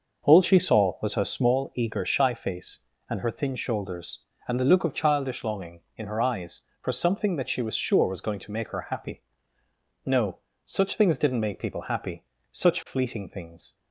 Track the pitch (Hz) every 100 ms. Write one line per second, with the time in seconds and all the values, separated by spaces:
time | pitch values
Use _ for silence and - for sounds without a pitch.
0 | _ _ - 165 - 190 - 113 98 -
1 | 110 - 98 - 123 131 135 - 117 104
2 | 92 - 131 120 - 90 - - _ _
3 | _ 117 117 - 135 127 - 107 95 87
4 | - - _ _ - 123 131 180 160 -
5 | 151 147 139 127 117 104 85 85 _ -
6 | 101 110 127 107 85 - _ _ - -
7 | 175 202 202 160 123 - 110 - - 190
8 | 104 92 - 101 - 104 110 95 - 131
9 | - - _ _ _ _ _ _ _ _
10 | - 131 104 - _ _ - - 202 -
11 | 202 147 143 123 107 - 98 90 - 117
12 | 101 85 _ _ _ - 180 - - 135
13 | 127 110 95 95 82 82 - _ _